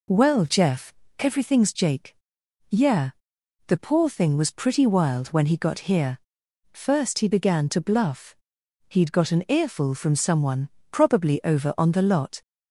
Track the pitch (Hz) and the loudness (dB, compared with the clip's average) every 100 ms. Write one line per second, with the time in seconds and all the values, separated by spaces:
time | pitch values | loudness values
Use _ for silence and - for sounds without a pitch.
0 | - 190 285 277 156 - 165 131 - - | 0 2 4 2 0 2 2 0 -10 -20
1 | - - 277 285 240 262 208 - 170 131 | -20 -6 -4 -2 0 2 2 0 -2 -2
2 | - _ _ _ _ _ _ 202 285 196 | -8 _ _ _ _ _ _ 0 2 2
3 | 135 _ _ _ _ _ - 175 - 311 | -2 _ _ _ _ _ -4 -4 0 0
4 | 320 - 165 143 156 - 254 254 262 190 | 0 0 0 0 -2 -2 -2 2 2 2
5 | 151 123 127 156 147 165 170 - - 185 | 0 -2 -2 -2 0 0 -2 -4 -2 -2
6 | 135 131 _ _ _ _ _ - - 294 | -2 -6 _ _ _ _ _ -10 -2 -2
7 | 262 - 208 202 196 165 147 175 160 226 | -2 -2 0 0 0 0 0 -2 0 0
8 | 190 131 - _ _ _ _ _ _ 185 | -2 -4 -14 _ _ _ _ _ _ 0
9 | 165 180 160 165 - 294 311 - 139 135 | 2 0 0 -2 0 -2 -2 -2 -4 -2
10 | 160 147 - 156 139 131 143 - _ - | -2 0 0 0 0 -2 -6 -12 _ 0
11 | 302 220 165 143 170 151 143 - 165 180 | 2 4 0 0 0 0 -2 0 0 2
12 | 196 180 131 - _ _ _ | 2 0 -2 -12 _ _ _